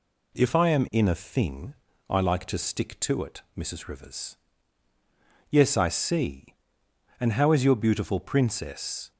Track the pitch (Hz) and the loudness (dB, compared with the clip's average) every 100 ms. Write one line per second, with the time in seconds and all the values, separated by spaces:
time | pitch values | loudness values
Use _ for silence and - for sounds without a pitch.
0 | _ _ _ - 123 165 170 147 - 113 | _ _ _ -2 2 4 4 2 2 2
1 | 101 85 - - 85 69 98 - _ _ | 2 2 -2 -2 -2 -4 -12 -16 _ _
2 | _ 95 90 90 - 87 - - - - | _ 0 2 0 -2 -6 -6 -6 -8 -6
3 | - 139 73 - _ - 82 80 - 69 | -4 -4 -4 -12 _ -10 -10 -10 -12 -14
4 | 67 - - - _ _ _ _ _ _ | -14 -14 -14 -18 _ _ _ _ _ _
5 | _ _ _ _ _ 147 135 110 90 - | _ _ _ _ _ 4 4 4 0 -2
6 | - 170 101 67 _ _ _ _ _ _ | -4 -2 -2 -6 _ _ _ _ _ _
7 | _ _ 120 107 147 151 131 123 113 107 | _ _ -2 2 4 4 4 4 2 0
8 | 95 95 - 139 120 - 73 71 - - | 0 -4 0 0 2 -2 -10 -10 -12 -12
9 | - | -14